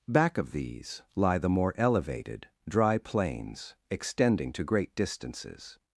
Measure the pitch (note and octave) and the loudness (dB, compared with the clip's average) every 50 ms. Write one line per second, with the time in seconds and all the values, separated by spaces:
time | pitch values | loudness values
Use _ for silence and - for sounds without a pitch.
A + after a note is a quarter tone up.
0 | _ - A#2+ D3 D#3+ E3+ - - E2 - - D2 C2 A#1+ A#1+ A#1 - - - - | _ 2 4 4 4 4 0 -2 -4 -4 -4 -6 -6 -6 -8 -12 -12 -14 -14 -16
1 | - _ _ F#2 G2 F#2 F2+ F2+ E2 F#2 F#2 F#2 F#2 F#2 - - A#2 B2 A#2+ G2 | -18 _ _ 2 2 4 4 4 4 2 4 4 2 0 0 0 2 2 2 2
2 | C#2+ C#2+ B1+ A1+ A1+ G#1+ A1+ G#1+ - _ _ _ _ - - A2 A2 G#2+ A2 A2 | 0 -2 -6 -6 -6 -10 -12 -12 -14 _ _ _ _ 0 2 4 4 4 4 0
3 | _ - - G#2+ F#2+ D#2+ B1 A1+ G#1+ G#1 A1 - - - - _ _ _ G#2 - | _ -2 0 0 0 0 -2 -4 -8 -8 -10 -12 -14 -16 -18 _ _ _ -8 -6
4 | - - - - B2+ A#2+ A2 E2 C2+ C2 - - E2 - G#2+ G#2 F2+ - _ - | -6 -8 0 2 4 4 4 2 0 -4 -4 -4 -2 2 2 0 0 -2 _ -2
5 | G2+ - - - - B1 A#1+ - - - - - - - - _ _ _ _ _ | -2 -2 -2 -8 -10 -10 -10 -10 -14 -14 -16 -16 -18 -20 -20 _ _ _ _ _